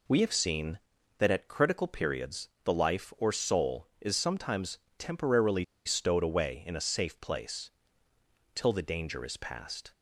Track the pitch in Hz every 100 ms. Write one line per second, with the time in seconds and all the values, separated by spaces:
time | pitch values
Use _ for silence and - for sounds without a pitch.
0 | - 139 220 - 87 78 78 92 _ _
1 | _ _ 101 95 _ - 151 175 180 -
2 | 76 67 65 78 - _ - 85 80 92
3 | - - 110 - - 92 67 62 - _
4 | 104 - 170 190 - 101 92 - _ _
5 | - 170 143 120 107 95 87 _ - -
6 | 92 87 82 85 76 67 85 82 - -
7 | 90 - - 69 55 - - _ _ _
8 | _ _ _ _ _ - 123 98 82 82
9 | 80 65 62 - - 60 - - - _